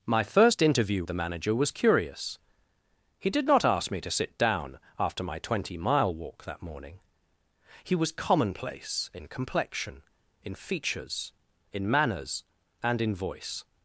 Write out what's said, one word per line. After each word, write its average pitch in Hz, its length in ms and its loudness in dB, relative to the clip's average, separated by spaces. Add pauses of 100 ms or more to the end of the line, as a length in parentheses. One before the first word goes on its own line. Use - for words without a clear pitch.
"My 113 160 4
first 220 400 6
interview 101 440 4
the 87 140 -2
manager 85 320 -2
was 131 200 0
curious. 113 640 0 (800)
He 196 100 -2
did 269 160 0
not 277 200 6
ask 98 260 2
me 90 100 -2
to 87 100 -8
sit - 280 -4
down 78 400 0 (200)
after 92 240 0
my 80 160 -6
twenty 101 380 -4
mile 101 380 2
walk 80 300 -12
that - 180 -10
morning. 78 380 -12 (840)
He 185 140 0
was 160 160 0
commonplace - 1000 -2
in 80 140 -12
complexion, - 760 -6 (400)
in 98 120 -6
features, - 760 -8 (400)
in 101 180 -2
manners, 117 540 0 (360)
and 120 200 0
in 110 140 0
voice. - 500 -8 (200)